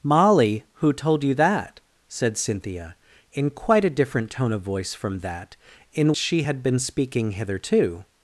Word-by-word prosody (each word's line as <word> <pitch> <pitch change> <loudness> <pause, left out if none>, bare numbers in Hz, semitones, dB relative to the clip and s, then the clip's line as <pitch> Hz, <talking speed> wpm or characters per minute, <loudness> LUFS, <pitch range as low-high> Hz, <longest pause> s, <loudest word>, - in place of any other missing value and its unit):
"Molly! 150 - +5
who 150 -2 +2
told 155 +1 0
you 135 -1 +2
that?" 170 +8 +1 0.3
said 115 -3 -2
Cynthia, 95 -6 -5 0.4
in 145 +1 -1
quite 215 +7 +3
a - - +4
different 130 -8 -1
tone 130 -3 -2
of 105 -3 -4
voice 95 -1 -5
from 95 -3 -6
that 85 -2 -10 0.4
in 155 0 +3
she 165 -2 +1
had 145 -3 -3
been 125 -1 +1
speaking 125 -4 -2
hitherto. 100 - -1
130 Hz, 160 wpm, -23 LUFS, 105-150 Hz, 0.4 s, Molly